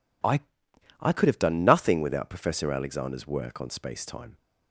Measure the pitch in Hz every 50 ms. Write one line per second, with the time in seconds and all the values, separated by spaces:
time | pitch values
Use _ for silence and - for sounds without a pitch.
0 | _ _ _ _ - 101 135 143 - _ _ _ _ _ _ _ _ _ _ _
1 | - - - - - 151 120 _ - 80 82 85 87 110 147 170 - - 90 80
2 | 76 71 65 69 - _ - - - 87 82 - 80 73 69 67 69 69 69 73
3 | 65 67 65 64 - 71 71 71 62 60 - - 64 62 - - - 64 60 -
4 | - - - 60 60 - 107 _ _ _ _ _ _ _